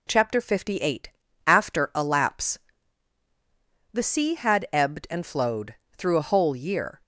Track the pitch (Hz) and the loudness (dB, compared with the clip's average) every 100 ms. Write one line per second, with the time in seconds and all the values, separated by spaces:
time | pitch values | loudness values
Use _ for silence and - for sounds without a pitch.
0 | - 226 220 247 - 196 - 196 151 123 | 2 2 2 -2 -2 -4 -2 -2 -2 -4
1 | - _ _ _ - 185 - 165 143 151 | -12 _ _ _ 4 4 4 -4 -2 -2
2 | 147 147 131 - - - _ _ _ _ | 0 2 0 -2 -8 -8 _ _ _ _
3 | _ _ _ _ _ _ _ _ _ 220 | _ _ _ _ _ _ _ _ _ -6
4 | 233 - 302 330 233 208 196 151 143 151 | -2 -2 -2 -2 0 0 2 2 2 -2
5 | - 170 170 147 120 113 107 - _ - | -8 -8 -4 -2 -2 -2 -8 -16 _ -6
6 | 180 165 147 202 165 127 151 190 82 - | 0 0 2 2 2 -2 -4 -4 -6 -10